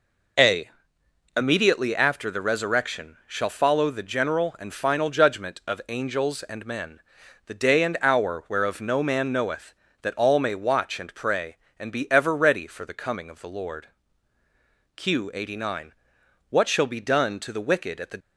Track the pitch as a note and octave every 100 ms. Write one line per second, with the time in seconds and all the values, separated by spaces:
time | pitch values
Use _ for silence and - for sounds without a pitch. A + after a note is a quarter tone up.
0 | _ _ _ - B2 F2+ D#2 _ _ _
1 | _ _ _ - B2+ F3 G#3 D#3+ B2 A2
2 | C#3 C#3 A2 G2 G2+ A2 G#2+ A#2 - -
3 | D#2+ D#2+ _ - G#2+ - C#3+ D3+ D3+ A#2+
4 | G2 B2 C#3 D#3+ E3+ - G2+ - C3+ C#3+
5 | D#3 C#3+ D#3 A2 F#2+ - - G2+ - A#2+
6 | C3 C3 C#3+ C#3 - A2 G#2+ A#2 E2 D#2+
7 | _ _ - - - G#2 B2+ D3 E3 E3+
8 | C3+ B2+ G2 E2+ _ G2+ G2+ G2 A2 C3
9 | D3 C3+ C3+ B2+ A2 D#2+ - _ _ _
10 | G2+ - B2 C#3+ B2+ G2 G#2+ C3+ F#2+ -
11 | F2 - A2+ G2 E2 - _ _ A2 A#2
12 | - C3+ D3+ D#3 D#3 A2 D#2 - F2 -
13 | - A2 E2 D#2+ F2 G2 F2+ D#2 - _
14 | _ _ _ _ _ _ _ _ _ -
15 | F#3+ D#3 G2 G2 G#2 G#2 A2 F2+ D#2 _
16 | _ _ _ _ _ D3+ - - C3+ A#2
17 | G#2 C#3 A#2+ G2+ - G#2+ G#2+ F3+ F#2+ E2
18 | F2 - _